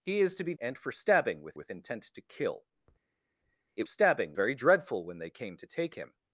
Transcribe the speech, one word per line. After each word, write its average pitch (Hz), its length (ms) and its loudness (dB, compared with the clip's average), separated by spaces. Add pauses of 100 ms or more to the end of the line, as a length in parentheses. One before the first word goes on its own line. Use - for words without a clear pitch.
He 196 160 0
is 185 160 4
to 190 80 -6
be 165 180 -2
and 123 180 -6
for - 140 -8
stabbing 117 500 2
with 76 160 -12
with 76 160 -14
intent 104 340 -8 (100)
to - 80 -14
kill. - 440 -6 (1080)
It 104 120 -4
stabbing 127 500 2
very 101 200 2
dreadful 131 500 2
when 87 140 -10
they 82 120 -8
came 95 280 -10
to - 80 -18
take 165 280 -4
him. - 200 -12 (200)